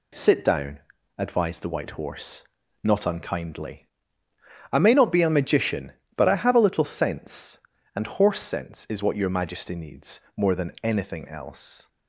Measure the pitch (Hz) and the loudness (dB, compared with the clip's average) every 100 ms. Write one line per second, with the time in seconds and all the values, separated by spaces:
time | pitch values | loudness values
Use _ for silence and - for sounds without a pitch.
0 | _ - - 202 - 80 71 73 _ _ | _ 4 4 6 2 0 -2 -10 _ _
1 | _ - 101 - 85 85 90 78 73 - | _ -6 -2 0 -2 -2 -4 -6 -8 -8
2 | 73 73 - - _ _ _ _ 107 101 | -8 -4 -6 -6 _ _ _ _ 0 2
3 | 90 85 - 90 85 80 71 71 _ _ | 0 -4 -4 -4 -4 -8 -10 -12 _ _
4 | _ _ _ _ _ - - 135 196 262 | _ _ _ _ _ -20 -4 4 6 6
5 | 214 175 165 156 135 139 - 73 69 _ | 4 4 4 2 2 0 0 -4 -8 _
6 | _ - 101 190 240 247 202 - 147 - | _ 2 2 4 4 4 4 2 0 2
7 | 131 73 - - - - _ _ _ - | 0 -2 -4 -2 -4 -8 _ _ _ -8
8 | 110 - 202 196 - 76 67 - - 104 | -8 2 2 4 0 -2 -6 -8 -6 -2
9 | 101 101 95 92 90 90 - 87 78 - | 0 0 0 0 -2 -6 -6 -6 -8 -8
10 | - - _ - 101 90 85 - 113 107 | -6 -6 _ -2 0 0 -4 -4 -2 -2
11 | 92 82 78 76 69 - - - - _ | -2 -10 -10 -12 -10 -6 -6 -6 -12 _